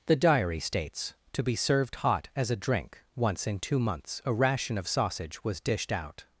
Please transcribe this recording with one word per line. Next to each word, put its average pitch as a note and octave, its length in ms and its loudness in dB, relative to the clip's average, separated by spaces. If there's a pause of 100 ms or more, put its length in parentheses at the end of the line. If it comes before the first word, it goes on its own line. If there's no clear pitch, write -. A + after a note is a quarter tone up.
The D#3+ 80 6
diary B2+ 440 4
states: - 540 -4 (200)
"To C3 100 -2
be A#2 120 0
served C3+ 420 0
hot G#2 380 2
as B2 140 0
a A#2+ 60 2
drink." G2+ 480 -2 (120)
Once A2 300 0
in G#2 140 -2
two - 180 0
months G#2+ 480 -2
a C3 80 2
ration B2+ 460 2
of F2+ 80 -6
sausage F#2 560 -2
was G#2 160 -4
dished - 320 -2
out. D#2+ 340 -6 (160)